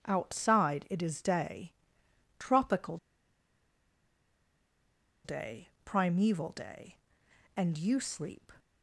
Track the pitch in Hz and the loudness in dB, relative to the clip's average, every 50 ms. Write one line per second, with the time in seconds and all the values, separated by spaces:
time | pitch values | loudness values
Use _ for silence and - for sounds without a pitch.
0 | _ - 196 180 - - - - - 233 220 214 180 147 147 147 - - 196 165 | _ 0 0 0 0 -2 -8 -2 4 6 6 6 6 4 0 -2 -4 -6 -4 -2
1 | 175 165 151 - - - 180 170 147 - - - 185 170 _ _ _ _ _ _ | -2 -4 -4 -2 0 0 2 2 0 -4 -8 -12 -14 -16 _ _ _ _ _ _
2 | _ _ _ _ _ _ _ _ - - 262 262 262 - 202 180 - - 165 170 | _ _ _ _ _ _ _ _ 0 4 4 4 4 4 -2 -2 -2 -8 -12 -12
3 | _ _ _ _ _ _ _ _ _ _ _ _ _ _ _ _ _ _ _ _ | _ _ _ _ _ _ _ _ _ _ _ _ _ _ _ _ _ _ _ _
4 | _ _ _ _ _ _ _ _ _ _ _ _ _ _ _ _ _ _ _ _ | _ _ _ _ _ _ _ _ _ _ _ _ _ _ _ _ _ _ _ _
5 | _ _ _ _ _ - 147 139 - 110 113 143 175 - _ _ _ - - 196 | _ _ _ _ _ -10 -8 -8 -8 -8 -10 -14 -16 -20 _ _ _ -2 0 2
6 | 185 180 170 180 202 220 208 160 156 - - - - 98 - - - 185 - _ | 2 4 4 4 4 4 2 0 -2 -6 -8 -10 -12 -12 -14 -16 -18 -20 -20 _
7 | _ _ _ _ _ _ - _ _ _ _ 202 185 170 160 151 165 208 262 269 | _ _ _ _ _ _ -20 _ _ _ _ -2 0 0 0 -2 0 0 0 0
8 | - - - - 151 - - - _ - - - _ _ _ _ | -2 -6 -8 -8 -10 -10 -10 -16 _ -20 -20 -20 _ _ _ _